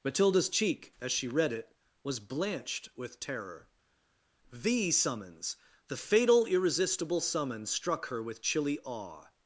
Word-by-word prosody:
Matilda's 190 +6 +4
cheek, 215 -2 0
as 125 +1 -4
she 125 - +1
read 155 +2 +1
it, 115 0 -9 0.3
was 140 -3 -3
blanched 145 - -4
with - - -11
terror. - - -8 0.8
The 200 - +1
summons 105 - +1 0.3
the - - -6
fatal, 235 +2 +6
irresistible 180 -2 +2
summons, 145 -10 -2
struck - - -1
her 115 - -5
with 115 0 -9
chilly 145 +4 0
awe. - - -11
155 Hz, 135 wpm, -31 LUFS, 120-185 Hz, 0.8 s, fatal